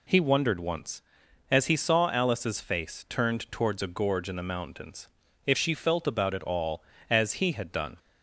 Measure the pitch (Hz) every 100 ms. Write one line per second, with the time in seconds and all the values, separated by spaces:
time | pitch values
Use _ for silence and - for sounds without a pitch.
0 | - 185 147 139 131 87 87 80 - -
1 | _ _ _ _ _ 135 - 156 - 165
2 | 175 123 127 117 120 107 - 87 80 -
3 | - - 117 117 - - 113 101 92 90
4 | 101 92 90 90 90 90 76 - 82 -
5 | - _ _ _ - 135 - - - 170
6 | 147 110 98 92 - 90 80 78 _ -
7 | - 113 110 - 185 110 87 80 73 -
8 | _ _